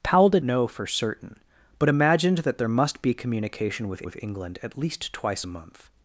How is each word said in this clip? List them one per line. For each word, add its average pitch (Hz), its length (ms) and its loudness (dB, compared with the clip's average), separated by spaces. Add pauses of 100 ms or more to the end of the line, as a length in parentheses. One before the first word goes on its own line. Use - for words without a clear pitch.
Powell 190 260 6
did 180 140 4
know 123 260 0
for - 180 -8
certain - 540 -6 (400)
but 147 80 4
imagined 160 500 4
that 147 200 -2
there 117 100 0
must 127 340 0
be 127 100 2
communication 107 760 -4
with 90 200 -8
with - 200 -10
England 95 400 -8
at - 140 -10
least 156 380 -6
twice 101 320 -4
a 92 80 -8
month. 82 380 -16 (140)